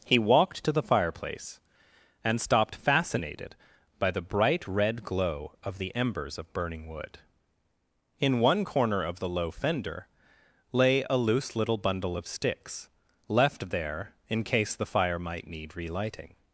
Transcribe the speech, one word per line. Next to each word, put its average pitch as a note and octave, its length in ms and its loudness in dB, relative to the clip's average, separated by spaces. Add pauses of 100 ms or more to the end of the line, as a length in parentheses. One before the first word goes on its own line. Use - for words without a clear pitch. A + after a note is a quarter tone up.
He B2 140 6
walked B2 440 4
to D#3 80 2
the D3 120 0
fireplace - 760 -2 (640)
and A2+ 160 2
stopped - 360 4
fascinated B2 800 -2 (440)
by F#2+ 120 4
the F#2 100 -2
bright A2 460 2
red G#2 360 0
glow E2+ 500 -2 (100)
of F2+ 140 -8
the F#2+ 180 -6
embers G2 420 -4
of E2 160 -12
burning E2 340 -4
wood. D#2+ 320 -12 (1000)
In C3+ 200 2
one E3+ 260 4
corner A2 400 0
of F2 160 -6
the F#2 80 -4
low F2 240 -2
fender C3+ 560 -6 (640)
lay C3 380 2
a C3+ 60 0
loose A#2 400 0
little A2 220 0
bundle F#2 380 -2
of - 100 -6
sticks, - 640 -8 (380)
left A#2 420 0
there D#2+ 440 -6 (140)
in A2+ 160 -2
case A2 320 0
the - 100 -4
fire F2+ 320 0
might F2 300 -8
need D#2 280 -12
relighting. F2 580 -6 (200)